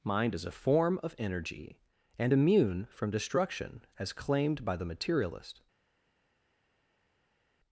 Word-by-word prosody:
Mind 110 Hz, +2 st, +1 dB
is 85 Hz, +1 st, -6 dB
a 85 Hz, -, -7 dB
form 165 Hz, -, +3 dB
of 165 Hz, 0 st, -6 dB
energy, 90 Hz, -7 st, -6 dB, 0.4 s
and 120 Hz, +4 st, +3 dB
immune 135 Hz, -, +5 dB
from 105 Hz, -3 st, -4 dB
destruction 110 Hz, 0 st, -2 dB, 0.2 s
as -, -, -5 dB
claimed 140 Hz, -2 st, -1 dB
by 95 Hz, -, -1 dB
the 90 Hz, -, -6 dB
materialist. 80 Hz, -1 st, -3 dB
115 Hz, 115 wpm, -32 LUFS, 95-145 Hz, 0.4 s, immune